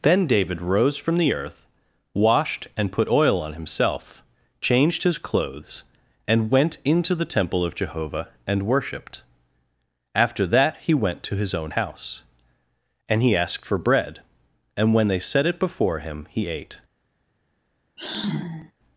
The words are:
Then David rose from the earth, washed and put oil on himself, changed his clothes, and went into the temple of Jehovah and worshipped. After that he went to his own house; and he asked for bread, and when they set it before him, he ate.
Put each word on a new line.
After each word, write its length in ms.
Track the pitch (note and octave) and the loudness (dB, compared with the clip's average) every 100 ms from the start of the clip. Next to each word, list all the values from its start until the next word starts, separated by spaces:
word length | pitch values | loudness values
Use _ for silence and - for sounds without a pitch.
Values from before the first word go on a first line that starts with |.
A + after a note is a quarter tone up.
Then 240 | C#3+ F#3+ | 4 2
David 360 | D#3+ G#2+ F2 E2+ | 4 2 2 -4
rose 360 | F2 G2 C3 C#3+ | 0 2 2 0
from 200 | - E3+ | -2 0
the 160 | D#3+ | 0
earth, 340 | D2 C#2+ - _ _ _ _ _ | 0 -6 -14 _ _ _ _ _
washed 540 | G#2 A2 B2 D#3 - - | 2 4 4 0 -8 -8
and 160 | - G2+ | -4 -2
put 160 | F#2+ A2 | 0 2
oil 340 | B2+ D3+ F#2+ | 4 4 2
on 120 | D2+ | -2
himself, 720 | D#2+ D#2 - A2+ D2 - - _ _ _ _ | -8 -6 0 0 -2 -10 -20 _ _ _ _
changed 440 | - B2 D3+ E3+ | 0 2 2 2
his 140 | F3+ E3 | -2 -2
clothes, 680 | - G2 C#2+ C#2+ - - - _ _ _ - | -2 -2 -2 -8 -14 -18 -18 _ _ _ 0
and 240 | A2+ A2 | 0 4
went 280 | C3 D#3+ - | 2 2 0
into 300 | C3+ E3+ E3 | 0 0 0
the 100 | E3+ | -2
temple 380 | E3 - F2 F#2 | 0 0 0 0
of 120 | F2 | -2
Jehovah 540 | - D#2 D#2+ D#2 D#2 E2 _ - | -2 -6 -4 -6 -6 -8 _ -2
and 200 | G2+ G2 | -2 0
worshipped. 560 | C3+ - C3 - - _ _ _ _ _ _ _ _ _ | -2 -2 -12 -14 -20 _ _ _ _ _ _ _ _ _
After 320 | G2+ A2+ - F2+ | 0 0 0 2
that 300 | A2+ D3 - | 4 2 -2
he 120 | - | 0
went 300 | D3+ G2+ - | 2 0 -4
to 120 | - | -6
his 180 | G2+ G2+ | -4 -2
own 180 | F2 D#2+ | -4 -2
house; 540 | A2+ F2+ - - - _ _ _ _ _ _ _ _ - | -4 -4 -8 -14 -16 _ _ _ _ _ _ _ _ -2
and 140 | A2 | 2
he 140 | B2+ F#2 | 4 2
asked 280 | F2 - | 0 -4
for 140 | - F#2+ | -2 0
bread, 420 | A#2 C3 D#2 D#2 _ _ _ _ _ - | 2 2 0 -12 _ _ _ _ _ 0
and 180 | A2 | 2
when 140 | A2 G#2+ | 4 4
they 100 | F#2 | 0
set 280 | - C#3 D3+ | 0 0 0
it 120 | F3 | -2
before 400 | F#3 - G#2 D#2+ | -4 0 0 0
him, 300 | D#2 D2+ D2+ | -6 -10 -8
he 160 | - F2 | -6 -4
ate. 320 | D#2+ - - _ _ _ _ _ _ _ _ _ _ _ - - - G#3 - F3 D#3+ D#3 _ _ | -6 -10 -20 _ _ _ _ _ _ _ _ _ _ _ -16 -10 -6 -4 -4 -6 -10 -14 _ _